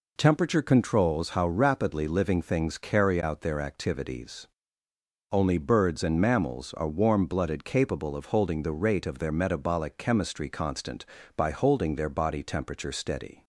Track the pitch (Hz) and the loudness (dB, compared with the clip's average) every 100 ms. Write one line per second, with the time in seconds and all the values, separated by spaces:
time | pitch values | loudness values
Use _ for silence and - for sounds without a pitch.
0 | _ - 151 156 175 165 - 127 - 113 | _ 2 4 4 2 0 6 4 6 2
1 | 85 78 82 95 87 87 139 135 98 78 | 2 2 -2 0 0 2 2 2 -2 -2
2 | 78 85 95 90 - 85 80 - - 107 | 0 0 2 0 0 -2 -2 -4 0 2
3 | 98 87 80 76 85 76 71 - 101 67 | 4 2 -2 -4 -4 -4 -6 -6 -6 -4
4 | 67 62 62 - - _ _ _ _ _ | -6 -8 -12 -16 -20 _ _ _ _ _
5 | _ _ _ 101 95 87 71 117 92 76 | _ _ _ 2 4 2 2 4 4 0
6 | 85 80 107 123 71 62 - - 78 78 | 0 2 2 2 0 -6 -12 -6 -4 2
7 | 110 104 87 90 85 76 - 127 135 82 | 2 4 2 0 -2 -4 -2 0 0 -2
8 | 76 71 - 110 92 80 78 76 107 95 | -4 -6 0 0 2 0 -2 -2 0 0
9 | 85 65 80 78 92 82 76 85 76 - | -2 -4 -2 0 0 0 0 -2 -2 -6
10 | - 117 82 - 76 - 78 69 71 60 | 0 0 0 -6 -8 -4 -6 -6 -10 -12
11 | - - - - 78 - 135 139 82 69 | -14 -20 -12 -2 -2 2 2 2 0 -2
12 | 76 69 80 73 - 80 - 73 71 67 | -2 -2 -2 -4 -6 -6 -6 -8 -8 -6
13 | - 69 - - | -6 -6 -8 -18